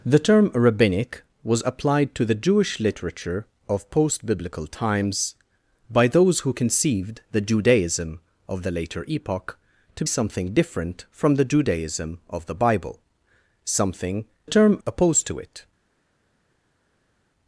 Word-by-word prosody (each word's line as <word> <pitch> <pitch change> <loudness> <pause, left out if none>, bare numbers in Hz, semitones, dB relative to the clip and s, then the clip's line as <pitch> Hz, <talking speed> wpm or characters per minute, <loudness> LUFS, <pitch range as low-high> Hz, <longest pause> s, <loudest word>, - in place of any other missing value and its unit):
The 145 +5 +5
term 210 +5 +6
Rabbinic 115 -5 +2 0.2
was 115 +1 +1
applied 140 +2 0
to 125 - 0
the 115 - +2
Jewish 190 - +1
Literature 100 -2 -4 0.2
of 100 -1 -4
post 155 -6 +1
Biblical 90 -7 -5
times 100 +2 -2 0.6
by 120 0 +5
those 175 +6 +5
who 130 - -2
conceived 115 - 0
the 110 - +1
Judaism 95 -7 +2 0.3
of 95 -1 -7
the 95 - -3
later 85 -1 -7
epoch 125 -12 -6 0.4
to 160 - -5
something 105 - -2
different 90 - -2
from 150 -2 +2
the 140 0 +3
Judaism 85 - -2
of 85 -1 -9
the - - -8
Bible, 115 -7 0 0.6
something 95 +2 -2 0.2
term 215 -2 +6
opposed 170 -4 +3
to - - -7
it. - - -15
110 Hz, 125 wpm, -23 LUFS, 95-145 Hz, 0.6 s, term